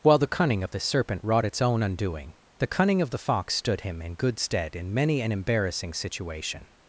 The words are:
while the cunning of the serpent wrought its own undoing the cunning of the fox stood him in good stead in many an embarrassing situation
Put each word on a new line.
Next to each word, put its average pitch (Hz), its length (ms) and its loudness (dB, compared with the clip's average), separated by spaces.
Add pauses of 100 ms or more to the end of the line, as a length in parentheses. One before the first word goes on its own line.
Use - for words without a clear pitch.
while 151 140 8
the 139 80 4
cunning 123 380 2
of 92 80 -4
the 98 100 -6
serpent 104 420 0
wrought 110 220 4
its - 160 -4
own 120 240 2
undoing 87 520 -4 (220)
the 135 100 0
cunning 190 340 2
of 131 80 0
the 123 80 -4
fox - 360 0
stood - 280 0
him 82 200 -6
in 85 120 -8
good 127 260 -2
stead 85 340 -2
in 90 200 -6
many 143 260 2
an 113 100 -2
embarrassing 98 640 0
situation 80 760 -8 (200)